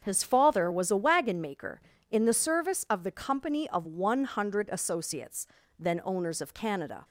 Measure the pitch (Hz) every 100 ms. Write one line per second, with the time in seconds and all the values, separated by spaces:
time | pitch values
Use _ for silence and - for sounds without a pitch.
0 | - 190 - 254 294 214 175 180 180 202
1 | 262 349 233 175 156 139 98 - - _
2 | _ 220 226 226 320 330 339 370 - 196
3 | 180 - - 269 320 294 311 180 165 160
4 | 196 254 269 - 208 202 202 190 - 170
5 | - 151 - - - _ _ - 165 170
6 | 185 185 170 160 143 - 220 202 151 104
7 | -